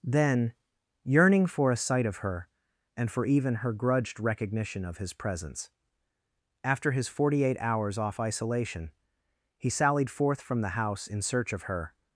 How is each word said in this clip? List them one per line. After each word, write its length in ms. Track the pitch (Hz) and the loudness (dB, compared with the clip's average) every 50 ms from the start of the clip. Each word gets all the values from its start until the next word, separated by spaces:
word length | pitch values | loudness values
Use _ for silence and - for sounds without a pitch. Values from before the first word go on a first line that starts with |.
| - | -2
Then, 500 | 127 120 151 151 143 127 120 117 113 - _ _ _ _ _ _ _ _ _ _ | 2 2 4 4 4 4 2 2 0 -2 _ _ _ _ _ _ _ _ _ _
yearning 440 | 131 135 151 175 190 196 196 190 | 4 6 6 8 8 8 6 4
for 240 | 170 - - 143 131 | 2 2 2 2 2
a 60 | 123 | 2
sight 280 | 113 - - 135 127 120 | 2 0 0 0 2 2
of 120 | 110 95 | 0 -2
her 320 | - - 98 90 85 87 _ _ _ _ _ _ _ _ _ _ | -2 -4 -4 -4 -4 -8 _ _ _ _ _ _ _ _ _ _
and 140 | - 120 110 | -4 -4 -2
for 140 | - 127 113 | -2 -2 2
even 300 | 113 143 143 131 135 120 | 2 2 2 2 0 -2
her 180 | 107 123 123 110 | -2 -2 -4 -2
grudged 460 | 104 120 123 127 131 113 - - - | 0 0 2 2 2 0 -2 -8 -4
recognition 640 | 107 117 107 - 113 98 110 110 107 - - 98 92 | -2 -2 -2 -2 -4 -4 -2 -4 -4 -4 -6 -6 -6
of 140 | 87 82 | -6 -6
his 160 | - 101 87 - | -8 -8 -10 -8
presence, 560 | - - 107 92 80 87 73 62 - - - _ _ _ _ _ _ _ _ _ _ _ _ _ _ _ _ _ _ - | -6 -6 -4 -4 -4 -8 -10 -10 -12 -14 -14 _ _ _ _ _ _ _ _ _ _ _ _ _ _ _ _ _ _ 0
after 280 | 131 135 - - 151 | 0 0 2 0 0
his 160 | 127 135 117 | 0 0 -2
forty 360 | - - - 147 147 143 143 139 | -4 -2 0 2 2 4 2 2
eight 140 | 131 131 - | 2 0 0
hours 380 | - 117 113 110 107 101 95 | 0 0 0 0 0 -2 -2
off 220 | 113 107 104 98 - | -2 -4 -4 -2 -4
isolation, 720 | 113 110 107 - 117 113 120 120 120 - - 85 82 78 _ _ _ _ _ _ _ _ _ _ _ _ _ | -4 -4 -4 -4 -4 -2 -2 -2 -4 -4 -6 -10 -10 -10 _ _ _ _ _ _ _ _ _ _ _ _ _
he 120 | _ - 123 | _ -4 -4
sallied 400 | - - 156 143 147 143 139 123 | 0 2 2 2 4 2 0 -2
forth 320 | - - 143 143 139 - | 0 0 0 0 0 -2
from 200 | - - 131 117 | -4 -4 -2 0
the 80 | 107 95 | 0 0
house 380 | 104 117 110 104 101 - - | -2 -2 -2 -2 -4 -6 -8
in 140 | - 104 104 | -6 -6 -4
search 320 | 98 - - 123 117 - 110 | -4 -2 -2 -2 -2 -2 -6
of 100 | 90 - | -6 -4
her. 320 | - 95 87 80 - _ _ _ _ _ | -4 -4 -4 -6 -8 _ _ _ _ _